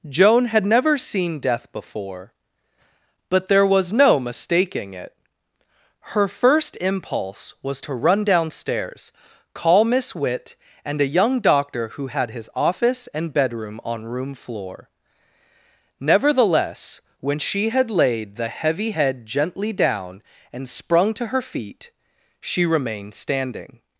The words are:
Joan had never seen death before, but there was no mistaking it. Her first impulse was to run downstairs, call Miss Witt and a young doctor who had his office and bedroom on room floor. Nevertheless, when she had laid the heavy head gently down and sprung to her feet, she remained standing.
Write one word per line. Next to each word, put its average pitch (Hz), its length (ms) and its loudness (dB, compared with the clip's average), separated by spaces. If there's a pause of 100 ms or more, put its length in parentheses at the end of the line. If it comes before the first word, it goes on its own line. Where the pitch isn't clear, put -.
Joan 202 380 6
had 214 200 0
never 254 320 2
seen 175 420 -2
death 123 320 -2
before, 98 640 -10 (960)
but 185 200 2
there 196 160 6
was 190 280 2
no 233 260 6
mistaking 123 760 -2
it. 90 180 -12 (1000)
Her 202 120 2
first 285 540 2
impulse 139 800 -4
was 135 220 -4
to 143 140 -6
run 170 280 2
downstairs, 156 880 -2 (420)
call 180 300 4
Miss 240 320 0
Witt 127 400 -4 (300)
and 147 160 -4
a 139 60 4
young 208 340 2
doctor 143 480 2
who 139 180 -8
had 127 240 -2
his 113 240 -10
office 185 540 0
and 160 240 -6
bedroom 113 500 -2
on 113 220 -6
room 127 300 -6
floor. 101 540 -10 (1080)
Nevertheless, 180 1040 2 (180)
when 143 200 -2
she 202 320 0
had 240 200 0
laid 113 460 0
the 113 120 -4
heavy 175 440 -2
head 135 340 -2
gently 165 480 -2
down 104 500 -2 (300)
and 131 160 -8
sprung 190 460 0
to 233 140 -6
her 254 120 -2
feet, - 500 -10 (520)
she - 240 0
remained 113 480 -2
standing. 127 680 -6 (200)